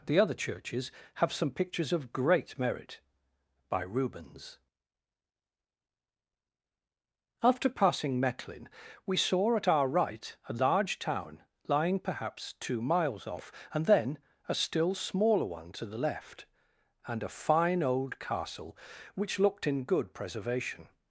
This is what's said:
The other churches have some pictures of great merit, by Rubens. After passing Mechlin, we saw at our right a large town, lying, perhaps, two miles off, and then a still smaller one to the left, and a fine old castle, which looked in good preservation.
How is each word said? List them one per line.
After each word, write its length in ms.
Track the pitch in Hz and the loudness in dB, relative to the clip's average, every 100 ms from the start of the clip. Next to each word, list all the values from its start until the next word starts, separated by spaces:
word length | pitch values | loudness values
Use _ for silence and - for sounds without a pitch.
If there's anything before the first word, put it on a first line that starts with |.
The 140 | - 156 | 4 4
other 140 | 208 | 4
churches 580 | 127 - 92 - 120 131 - - | 0 -6 -6 -6 -6 -6 -12 -20
have 160 | - 170 | 0 0
some 200 | - 151 | 2 -2
pictures 420 | - 180 - 147 | 0 -4 -2 -2
of 200 | 170 127 | -2 -2
great 440 | - 135 175 - - | 0 4 4 2 -2
merit, 440 | 127 101 - - _ _ _ _ _ _ _ | -2 -2 -8 -18 _ _ _ _ _ _ _
by 140 | 92 | -4
Rubens. 760 | 92 117 131 131 80 - - - _ _ _ _ _ _ _ _ _ _ _ _ _ _ _ _ _ _ _ _ _ _ _ _ _ _ _ _ | -2 0 -2 -4 -14 -16 -18 -20 _ _ _ _ _ _ _ _ _ _ _ _ _ _ _ _ _ _ _ _ _ _ _ _ _ _ _ _
After 260 | 240 254 254 | 4 4 0
passing 500 | - 190 131 143 127 | 4 4 4 0 2
Mechlin, 480 | 127 120 - - 117 - - - | 0 -2 -10 -12 -14 -18 -20 -10
we 120 | - 190 | -2 0
saw 380 | - 185 214 | 2 2 4
at 120 | 226 185 | 2 4
our 200 | 156 135 | 4 4
right 480 | 151 - 110 - - - | 2 0 -4 -14 -16 -8
a 40 | |
large 440 | 120 131 180 190 - | 0 2 4 0 -4
town, 440 | - 117 80 78 _ _ - | -2 -4 -4 -14 _ _ 0
lying, 320 | 147 170 185 | 2 2 0
perhaps, 540 | - 127 110 - - | -2 -4 -6 -8 -16
two 280 | - - 120 | -10 -4 -2
miles 460 | 123 175 156 104 - | 2 2 2 -2 -8
off, 240 | 87 - - - | -8 -10 -20 -6
and 120 | 156 | -2
then 340 | 160 190 113 151 _ _ - | 4 4 4 -6 _ _ -6
a 60 | |
still 400 | - - 165 170 | -4 -2 0 0
smaller 500 | 196 - 185 220 208 | 0 -4 2 4 4
one 260 | 104 82 85 | 0 -6 -10
to 120 | - | -10
the 120 | 110 113 | -8 -2
left, 480 | 147 87 - - - _ _ _ _ _ - | -2 -2 -10 -20 -20 _ _ _ _ _ -6
and 160 | 113 | -4
a 60 | 104 | -4
fine 540 | - - 156 170 180 | -4 2 4 4 2
old 360 | 139 127 135 - | 2 0 -2 -8
castle, 560 | - 101 82 - 80 - - - - | -4 -4 -4 -8 -12 -14 -18 -18 -12
which 240 | - 202 - | -6 -4 2
looked 280 | 202 202 156 | 2 2 -2
in 180 | 139 | 0
good 280 | 131 180 101 | 0 0 0
preservation. 760 | - 92 113 104 123 - - 82 _ _ | -8 -8 -4 -2 -2 -4 -10 -16 _ _